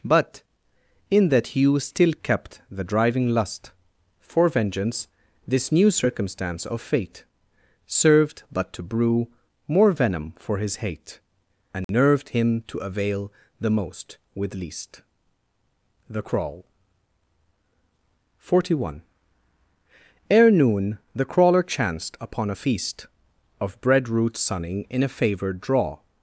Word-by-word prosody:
But, - - +2 0.7
in 200 -2 +5
that 130 -5 +3
Hugh 140 +1 +3
still 150 +5 +2
kept - - -3
the 95 0 -7
driving 120 +6 +1
lust 115 -4 -2 0.5
For 170 +1 +2
vengeance, 115 - -2 0.4
this 130 +2 0
new 190 +7 +6
circumstance 95 - -2
of 115 0 -6
fate 120 - -4 0.6
Served 155 -1 +4
but - - -4
to - - -10
brew 115 +4 0 0.4
more 200 +7 +6
venom 90 - -2
for 105 - -4
his 105 0 -3
hate, 95 -9 -9 0.5
And 95 0 -6
nerved 140 +4 +3
him 115 -1 0
to - - -9
avail 100 +1 -4 0.3
the 110 -1 -1
most 105 -4 -4 0.2
with 100 +1 -5
least. 90 -5 -10 1.1
THE - - -6
CRAWL - - -5 1.7
forty 180 -3 +1
one 80 - -7 1.3
Ere 230 +2 +9
noon 110 - +3 0.2
the 135 - -1
crawler 180 +4 +5
chanced 110 - -4
upon 110 -2 -5
a 100 - -4
feast 115 -1 -3 0.5
Of 100 -1 -6
bread 130 0 +4
root 115 -1 -1
sunning 95 +1 -3
in 130 +1 0
a 135 - 0
favored 95 -6 -2
draw. 130 +4 -1
115 Hz, 125 wpm, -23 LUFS, 100-140 Hz, 1.7 s, Ere